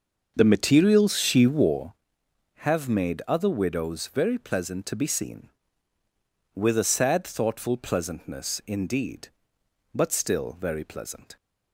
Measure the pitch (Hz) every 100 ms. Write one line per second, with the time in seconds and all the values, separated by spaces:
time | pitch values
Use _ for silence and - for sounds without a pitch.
0 | _ _ _ - 110 107 - 143 196 208
1 | 208 - - 131 123 151 92 69 78 _
2 | _ _ _ _ _ _ 147 160 135 104
3 | 90 80 - 160 202 131 92 85 82 82
4 | - 127 190 247 - 95 90 92 - 110
5 | 147 - 62 53 - _ _ _ _ _
6 | _ _ _ _ _ 95 110 113 101 -
7 | 131 175 - - 113 - 120 123 - 92
8 | 85 87 - 67 - - - 101 92 131
9 | 101 - - _ _ _ _ _ _ -
10 | 170 - - 85 62 80 92 78 78 -
11 | 57 - - - _ _ _